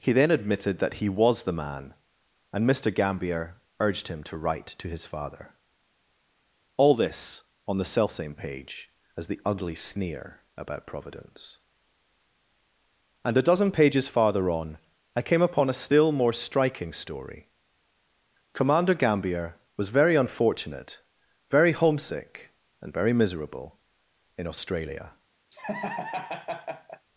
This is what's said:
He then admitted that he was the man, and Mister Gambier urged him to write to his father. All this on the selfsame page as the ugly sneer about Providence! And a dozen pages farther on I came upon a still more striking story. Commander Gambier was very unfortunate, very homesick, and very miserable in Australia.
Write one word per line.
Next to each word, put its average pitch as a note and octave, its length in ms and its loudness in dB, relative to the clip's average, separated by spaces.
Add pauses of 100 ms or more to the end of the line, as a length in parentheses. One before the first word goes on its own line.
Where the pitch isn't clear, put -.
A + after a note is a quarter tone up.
He B2+ 120 2
then C#3+ 180 4
admitted G2+ 480 0
that - 160 0
he G#2 140 -2
was A2 340 4
the F2+ 100 -2
man, C#2+ 400 -8 (580)
and G#2+ 140 0
Mister B2+ 240 2
Gambier F2 720 -2 (180)
urged G#2 280 0
him D#2 160 -8
to - 140 -10
write D#2+ 280 -2
to - 220 -10
his E2 180 -6
father. C#2+ 480 -10 (1200)
All C#3+ 200 8
this - 480 0 (240)
on G2 100 -2
the F#2+ 80 0
selfsame E2+ 480 0
page C2+ 560 -12 (260)
as E2 120 -8
the - 180 -6
ugly F#2 300 -2
sneer - 680 -4 (160)
about D2 300 -10
Providence! - 720 -14 (1600)
And A#2+ 140 0
a C3 60 4
dozen F3+ 260 4
pages C#3 380 4
farther G2+ 420 2
on D#2+ 300 -4 (360)
I B2 60 0
came E3+ 220 2
upon D3+ 260 2
a B2 140 0
still D3+ 280 4
more B2+ 220 2
striking C3 600 0
story. - 560 -6 (1040)
Commander E3 420 2
Gambier F#2 640 0 (200)
was G2+ 120 -4
very D3+ 260 4
unfortunate, G#2+ 840 0 (520)
very D#3 220 6
homesick, - 800 0 (280)
and - 100 -12
very F#2 220 2
miserable D#2+ 640 0 (600)
in F2 100 -8
Australia. - 720 -6 (2000)